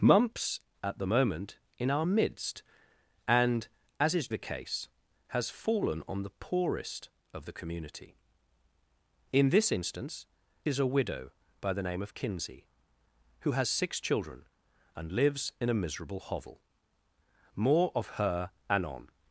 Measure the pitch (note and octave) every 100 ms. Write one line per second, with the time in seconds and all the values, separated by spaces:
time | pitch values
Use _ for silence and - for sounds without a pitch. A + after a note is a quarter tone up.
0 | A2+ F#3 A#3+ - - - _ _ G2 -
1 | F#2+ A#2 B2 D#2+ G2+ - _ _ B2+ C#3+
2 | E3+ G#3 D3+ A2+ - - _ _ _ _
3 | _ _ - A#2+ B2 A#2 - _ _ _
4 | D#3 D#3 - G#2+ - C2+ C2 - - _
5 | _ _ _ B2+ A#2 - - A3 B2+ D#2+
6 | - G2 G2 _ - F3+ F3 E2+ - -
7 | - _ _ E2 D2 - E2 E2+ D2+ -
8 | - _ _ _ _ _ _ _ _ _
9 | _ _ _ C#3 C#3 F3 - G2 F2 F2+
10 | C3 - - _ _ _ D#3 C3 C3 C3+
11 | G#2+ C#2 C2 _ _ _ G2+ F#2+ F#2 F2+
12 | G2+ - B2 F2+ - C2 _ _ _ _
13 | _ _ _ _ D3 B2+ B2+ - F3+ -
14 | - C3 D#2+ B1+ _ _ _ _ _ -
15 | E2 F#2+ C#3+ C#3 - _ A#2+ A2 E2+ D#2
16 | E2 G2 - D#2+ B1 - _ _ _ _
17 | _ _ _ _ _ - A2+ D#3+ F3+ B2
18 | A2 - G2+ F2 F2+ _ - G2+ E2+ B1+
19 | A1+ _ _